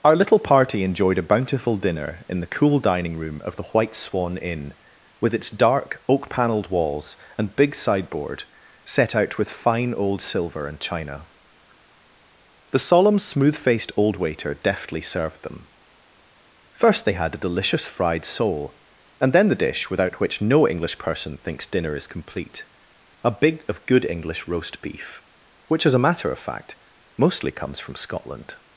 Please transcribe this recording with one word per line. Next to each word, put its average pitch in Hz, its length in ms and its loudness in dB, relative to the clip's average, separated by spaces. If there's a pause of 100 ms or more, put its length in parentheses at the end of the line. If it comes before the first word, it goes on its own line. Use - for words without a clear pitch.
Our 156 120 8
little 196 240 4
party 131 440 4
enjoyed 92 360 2
a 85 80 -6
bountiful 123 480 2
dinner 82 520 -4
in 92 120 -4
the 85 100 -6
cool 147 300 2
dining 90 400 0
room 78 260 -8
of - 140 -8
the - 60 -8
"White 110 300 0
Swan 90 440 -2
Inn," 76 380 -8 (440)
with 113 140 0
its 107 160 0
dark, 120 580 0
oak 135 220 0
panelled 110 400 0
walls, 78 480 -2 (200)
and 104 180 -4
big 147 200 2
sideboard, 82 720 -2 (400)
set - 280 2
out 107 240 0
with 107 140 0
fine 120 420 0
old 98 280 -2
silver 80 460 -2
and 78 120 -12
china. 73 460 -6 (1500)
The - 80 2
solemn, 196 400 6
smooth 147 380 2
faced 120 400 0
old 104 180 2
waiter 78 380 -4
deftly - 480 -4
served 80 400 -4
them. - 260 -14 (1040)
First - 320 4
they 90 160 -2
had 80 160 -2
a 82 100 -6
delicious 92 400 0
fried 82 380 -2
sole, 80 560 -2 (400)
and 131 140 2
then 196 160 6
the 110 140 2
dish - 260 -2
without 92 320 -2
which - 180 -2
no 127 260 4
English 82 320 -2
person 78 380 -6
thinks - 320 -8
dinner 82 260 -2
is 71 140 -4
complete, - 560 -10 (580)
a 123 100 2
big 160 380 0
of - 160 -8
good 127 200 4
English 82 400 -6
roast - 360 -6
beef, - 420 -14 (460)
which 160 160 0
as 127 100 6
a 123 100 4
matter 151 280 0
of - 60 -8
fact - 360 -12 (420)
mostly 127 360 0
comes - 260 -8
from - 160 -10
Scotland. - 600 -8 (220)